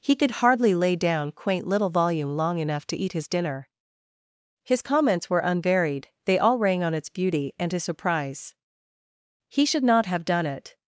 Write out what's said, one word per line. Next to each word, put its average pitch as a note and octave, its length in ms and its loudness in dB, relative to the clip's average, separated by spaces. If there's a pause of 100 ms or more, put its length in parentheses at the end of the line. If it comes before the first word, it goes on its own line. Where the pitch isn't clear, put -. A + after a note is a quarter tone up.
He C#4 140 2
could C#4 160 2 (100)
hardly A#3+ 320 4
lay F3+ 220 2
down E3 360 0
quaint - 360 -4
little G3 240 0
volume E3 440 0
long E3 220 -2
enough D3+ 300 -4
to E3 100 -6
eat F#3 180 -4
his D#3+ 140 -6
dinner. D#3 420 -4 (920)
His B3 180 0
comments C4 500 0
were F3 100 2
unvaried; F3 720 0 (160)
they F#3 120 2
all A#3+ 220 2
rang F#3 240 0
on E3 100 0
its D#3 160 -6
beauty E3+ 480 -2
and E3+ 140 -4
his F3+ 120 -4
surprise. D#3 760 -6 (920)
"He C#4 180 2
should C#4+ 180 0
not A3+ 220 4
have F3 200 -4
done F3 200 0
it. C#3 300 -8 (180)